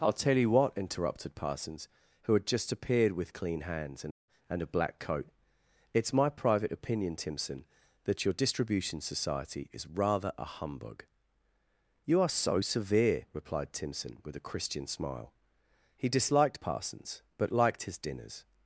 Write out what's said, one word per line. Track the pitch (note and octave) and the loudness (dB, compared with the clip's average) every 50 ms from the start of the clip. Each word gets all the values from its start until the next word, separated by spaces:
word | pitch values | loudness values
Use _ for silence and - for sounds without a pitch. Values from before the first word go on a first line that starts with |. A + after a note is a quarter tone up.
| - | 4
I'll | G#2+ G#2 | 4 2
tell | - - C#3+ C3+ | 4 2 4 6
you | C3 B2 A2 | 6 6 6
what," | A2 B2+ C#3 - - | 6 6 6 4 0
interrupted | G2 F#2+ F2 - - E2+ D2+ - - - C#2+ - | -4 -6 -4 -2 -2 0 -2 -2 -4 -10 -12 -8
Parsons, | - - D2 C#2 - - E2+ D#2+ D2+ - _ _ _ _ _ _ _ _ | -4 -4 -4 -4 -4 -6 -10 -10 -12 -14 _ _ _ _ _ _ _ _
who | - A2 | 2 2
had | G2+ - | 2 4
just | - B2 A2 - - | 2 -2 -2 0 -2
appeared | A#2+ - - - B2 A#2+ A2+ G#2 | -4 -6 0 2 4 4 4 4
with | F2+ F2 F2 - - | 2 0 -4 -4 -6
clean | - F#2+ E2+ E2+ D#2+ | -6 -4 -4 -4 -4
hands, | D2+ F2 E2 D#2+ D2+ C#2+ C#2 - - | -4 -4 -4 -4 -4 -6 -8 -10 -10
and | D#2 - _ _ _ _ _ _ _ | -12 -12 _ _ _ _ _ _ _
and | F2 F2 E2 | -4 -4 -4
a | D2 - | 0 0
black | F2+ E2 - - | 0 0 0 -2
coat," | _ - - D#2+ D2 - - _ _ _ _ _ _ _ _ _ _ _ _ - | _ -4 -4 -2 -4 -4 -8 _ _ _ _ _ _ _ _ _ _ _ _ 0
it's | A#2 A2 - | 2 2 4
my | - C3+ C3+ | 2 2 2
private | D3+ D3 - - B2 G#2+ G#2 G#2+ - | 2 0 0 2 4 4 4 2 -2
opinion, | - - - - A#2 G#2+ G2 F2 D#2+ | -4 -6 -4 -2 -2 0 0 -2 -2
Timson, | - - D#2+ D2+ C#2+ - - C#2 C2+ C#2+ _ _ _ _ _ _ _ _ | -4 -6 -6 -4 -4 -6 -6 -8 -10 -10 _ _ _ _ _ _ _ _
that | - G2+ - - | -2 -2 2 0
your' | G2 F2+ - | 0 0 2
distribution | C3+ B2 - - B2 A2 G#2+ F#2+ - - - D2+ | 0 -2 0 0 0 2 2 0 0 -2 -6 -6
society' | - - D2+ - - D#2+ D2 C#2 C2+ - - D2 C#2 - - | -8 -6 -6 -4 -2 -2 -2 -2 -4 -6 -8 -8 -8 -8 -12
is | - - | -14 -14
rather | D2+ D#2 F#2+ G2+ G#2 G#2 G2 F#2+ G2 - - | -6 -2 0 2 2 2 2 0 -4 -6 -6
a | - | -10
humbug."" | D2+ - - - D2+ C#2+ B1+ A#1 A1 A1 - - _ _ _ _ _ _ _ _ _ _ _ _ _ _ _ _ _ _ _ _ | -10 -8 -8 -8 -8 -8 -8 -10 -12 -14 -16 -18 _ _ _ _ _ _ _ _ _ _ _ _ _ _ _ _ _ _ _ _
You | - D#3+ F#3 | 2 4 4
are | F#3 D#3 | 4 2
so | - - - - - F#2 | 0 -2 0 2 2 2
severe," | G2 - - B2 G#2 F#2+ G#2 G#2+ A#2+ A2+ F2 C2 B1 _ | 2 0 -2 -2 0 4 4 6 6 6 2 0 -4 _
replied | - D2+ - - - D2 C#2+ - | -10 -10 -8 -4 -4 -4 -4 -6
Timson, | - - D#2+ C#2+ C#2 - - B1+ A#1+ - | -6 -8 -6 -6 -6 -8 -10 -10 -14 -12
with | _ D#2 C#2+ | _ -12 -12
a | C#2+ - | -10 -10
Christian | - - F2+ - - - D2 C#2 | -8 -6 -6 -6 -6 -6 -6 -6
smile: | - - - E2 C#2 C2 A#1+ A1 - _ _ _ _ _ _ _ _ _ _ _ _ _ | -8 -6 -6 -6 -6 -6 -8 -10 -14 _ _ _ _ _ _ _ _ _ _ _ _ _
he | _ - B2 | _ -2 2
disliked | B2 C3 - - C#3+ C#3+ D3+ C#3 - - | 2 2 2 4 4 4 4 4 2 -4
Parsons, | - - C#2 A#1 - - - - - - - - _ _ _ - | -4 -4 -4 -4 -6 -10 -12 -12 -14 -14 -16 -16 _ _ _ -2
but | G#2+ - | -2 2
liked | - A#2 A#2+ A#2 - - - | 4 4 4 4 4 0 -10
his | G2+ E2+ | -10 -10
dinners. | - - D2+ C2+ B1 A1 A1 - - - _ _ _ _ | -8 -8 -8 -8 -8 -10 -14 -16 -18 -18 _ _ _ _